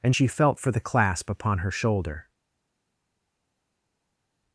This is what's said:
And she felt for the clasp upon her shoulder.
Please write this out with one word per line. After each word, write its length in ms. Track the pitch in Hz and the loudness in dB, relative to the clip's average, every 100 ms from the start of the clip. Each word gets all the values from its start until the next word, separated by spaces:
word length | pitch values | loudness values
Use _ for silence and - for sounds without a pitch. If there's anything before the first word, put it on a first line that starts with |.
And 120 | 131 | 2
she 140 | 127 120 | 2 2
felt 320 | - 147 - | 2 0 2
for 120 | 135 | -2
the 100 | 120 | -2
clasp 480 | - 127 101 87 - | 0 2 2 0 -6
upon 300 | 98 107 98 | -4 -2 -2
her 120 | 95 | -2
shoulder. 580 | - 113 101 82 76 _ _ _ _ _ _ _ _ _ _ _ _ _ _ _ _ _ _ _ _ _ _ _ | -2 -2 0 -4 -8 _ _ _ _ _ _ _ _ _ _ _ _ _ _ _ _ _ _ _ _ _ _ _